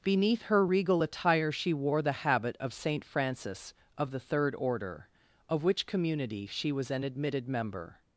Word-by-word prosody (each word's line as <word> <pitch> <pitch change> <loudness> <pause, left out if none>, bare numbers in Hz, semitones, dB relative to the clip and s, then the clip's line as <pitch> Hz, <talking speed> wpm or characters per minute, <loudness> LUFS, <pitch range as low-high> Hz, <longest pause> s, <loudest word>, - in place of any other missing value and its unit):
Beneath 200 +4 +3
her 205 -2 +5
regal 185 -2 +4
attire 160 0 +3
she 170 +3 0
wore 145 +1 +1
the 145 -3 -1
habit 120 -1 +2
of 135 -3 -4
Saint 150 +3 -3
Francis 130 -9 -4 0.2
of 145 -2 -3
the 130 - -5
third 145 +2 0
order, 105 - -4 0.4
of 160 -1 0
which 190 +2 +2
community 145 - -2
she 150 +8 -2
was 135 -1 -3
an 135 0 -1
admitted 140 -1 -3
member. 110 -9 -5
145 Hz, 170 wpm, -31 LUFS, 125-165 Hz, 0.4 s, her